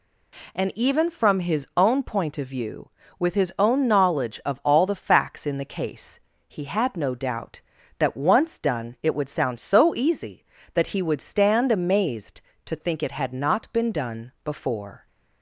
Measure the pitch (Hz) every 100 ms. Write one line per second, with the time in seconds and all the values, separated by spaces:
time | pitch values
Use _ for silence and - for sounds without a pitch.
0 | _ _ _ - - - 190 - 254 277
1 | 330 - 214 190 175 156 135 - 196 269
2 | 262 208 160 143 127 131 110 107 - _
3 | - _ 175 202 185 - 214 269 254 208
4 | 185 151 117 - - 139 - 147 185 202
5 | - 165 131 - 147 139 139 - 117 117
6 | - - _ _ _ - 139 185 254 180
7 | 139 123 131 117 - - _ _ _ _
8 | 151 117 147 226 320 - 147 120 117 120
9 | 160 147 135 - 131 120 - 202 330 -
10 | 277 302 113 92 _ _ - - 165 196
11 | 170 147 - - 202 220 254 208 175 202
12 | 175 113 - - _ _ - 156 175 156
13 | 139 135 131 127 143 202 - 233 233 170
14 | 123 113 120 _ - 147 139 110 101 -
15 | _ _ _ _